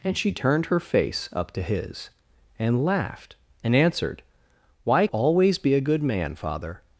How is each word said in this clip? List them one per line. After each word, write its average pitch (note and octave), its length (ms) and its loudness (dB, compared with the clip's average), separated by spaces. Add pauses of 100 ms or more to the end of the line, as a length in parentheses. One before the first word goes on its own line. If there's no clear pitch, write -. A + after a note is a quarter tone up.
And - 140 -2
she G2+ 140 0
turned C#3+ 360 0
her F3 120 0
face - 520 -2
up - 200 -4
to G2 100 -6
his, - 480 -6 (480)
and A#2+ 260 0
laughed, F3 520 -4 (280)
and A#2+ 120 2
answered, D3+ 480 0 (600)
"Why D#3 240 4
always E3+ 520 2
be C3+ 160 2
a C#3 80 2
good D3+ 200 0
man, F#2 340 -2
father?" D#2 460 -6 (180)